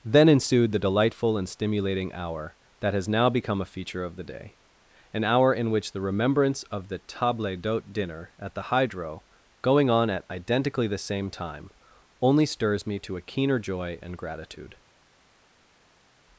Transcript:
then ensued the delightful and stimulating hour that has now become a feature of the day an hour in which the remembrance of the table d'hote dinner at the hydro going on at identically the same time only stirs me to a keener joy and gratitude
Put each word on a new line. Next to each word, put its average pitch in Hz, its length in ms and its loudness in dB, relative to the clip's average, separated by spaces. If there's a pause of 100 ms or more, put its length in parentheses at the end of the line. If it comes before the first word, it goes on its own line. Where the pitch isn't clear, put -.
then 143 260 8
ensued 123 420 6
the 104 80 0
delightful 107 580 2
and 92 100 -2
stimulating 98 640 -2
hour 82 420 -8 (240)
that 101 160 0
has 95 120 -2
now 113 220 4
become 113 320 -2
a 90 40 -4
feature 90 380 -8
of 87 120 -8
the 90 80 -12
day 64 320 -14 (580)
an 110 100 -2
hour 127 300 4
in 113 160 -2
which 107 220 -2
the 98 100 -8
remembrance 131 720 0
of 98 160 -8
the 95 220 -8
table 110 500 -2
d'hote 107 320 -4
dinner 87 460 -6
at 98 160 -12
the - 160 -8
hydro 95 540 -2 (400)
going 139 260 6
on 117 180 4
at 92 220 -2
identically 120 560 -2
the 98 140 -2
same 98 320 -4
time 78 400 -12 (500)
only 143 240 4
stirs 104 400 -2
me 101 140 -4
to 95 160 -8
a 87 60 -8
keener 135 360 -2
joy 90 420 -6
and 90 180 -12
gratitude 80 600 -12 (1600)